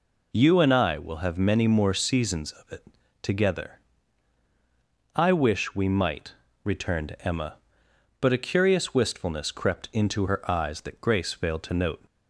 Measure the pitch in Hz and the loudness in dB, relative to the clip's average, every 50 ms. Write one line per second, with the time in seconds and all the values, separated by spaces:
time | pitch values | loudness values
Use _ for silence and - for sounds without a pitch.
0 | _ _ _ _ _ _ - 107 127 160 180 180 160 135 131 127 110 87 78 76 | _ _ _ _ _ _ 2 4 4 6 6 6 6 6 4 4 4 2 0 -4
1 | 80 78 82 80 90 90 82 87 95 101 107 113 113 110 110 107 104 98 95 - | -6 -10 -8 -4 -2 -2 0 2 2 2 4 4 4 4 4 4 4 2 0 0
2 | - - 135 127 120 98 90 80 76 - - - - _ - - _ - _ _ | -2 -2 0 0 0 -2 -4 -6 -6 -10 -14 -18 -18 _ -18 -18 _ -20 _ _
3 | _ _ _ _ - - 101 98 107 98 85 78 - - - _ _ _ _ _ | _ _ _ _ -6 -4 0 0 0 0 0 -4 -10 -12 -16 _ _ _ _ _
4 | _ _ _ _ _ _ _ _ _ _ _ _ _ _ _ _ _ _ _ _ | _ _ _ _ _ _ _ _ _ _ _ _ _ _ _ _ _ _ _ _
5 | _ _ _ - 165 185 185 165 139 113 98 - - - - 98 95 95 95 98 | _ _ _ 0 2 2 4 4 4 2 2 2 -4 -6 -2 0 0 2 2 2
6 | 92 82 73 - _ - - _ _ _ _ _ _ 104 95 - - - 87 80 | 2 0 -2 -6 _ -20 -20 _ _ _ _ _ _ -4 -4 -2 -2 -4 -4 -4
7 | 78 76 - - - 92 87 80 78 76 - _ _ _ _ _ _ _ _ _ | -4 -8 -12 -6 -4 -4 -4 -4 -6 -8 -10 _ _ _ _ _ _ _ _ _
8 | _ _ _ _ - 131 127 123 - - - 180 185 190 190 175 - - - 131 | _ _ _ _ 0 0 0 0 -4 -2 0 2 2 2 2 0 -2 0 0 0
9 | 110 - - - - 90 78 76 78 - - - - 98 90 - - - - 113 | 0 0 -2 -6 -6 -6 -6 -4 -8 -8 -10 -2 -2 -2 -2 -2 -10 -6 -2 0
10 | 104 98 - 104 98 92 98 - - - 90 85 78 76 76 - _ 73 - _ | 0 0 0 -2 -2 -2 -2 -4 -2 -4 -2 -2 -2 -4 -8 -10 _ -14 -14 _
11 | - 117 113 92 80 - - - - 82 80 80 - - 87 90 90 82 73 - | -2 -2 0 0 -2 -6 -6 -4 -4 -4 -4 -4 -6 -4 -2 -2 -2 -2 -4 -8
12 | - _ _ _ _ | -16 _ _ _ _